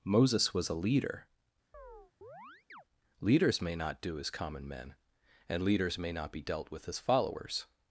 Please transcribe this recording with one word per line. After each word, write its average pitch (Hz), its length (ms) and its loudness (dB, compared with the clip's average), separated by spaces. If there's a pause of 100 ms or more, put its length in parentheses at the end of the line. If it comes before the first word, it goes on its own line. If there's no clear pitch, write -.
Moses 113 480 6
was 90 160 0
a 87 60 -2
leader. 101 540 0 (1900)
Leaders 120 400 4
may 85 160 -2
not 80 240 -4
do 82 180 -4
as 69 120 -6
common 76 360 -6
men. 69 300 -12 (540)
And 87 120 0
leaders 95 360 2
may 87 140 -4
not 80 220 -6
be 71 80 -6
dealt 78 300 -6
with - 180 -8
as 87 100 -6
followers. - 680 -2 (240)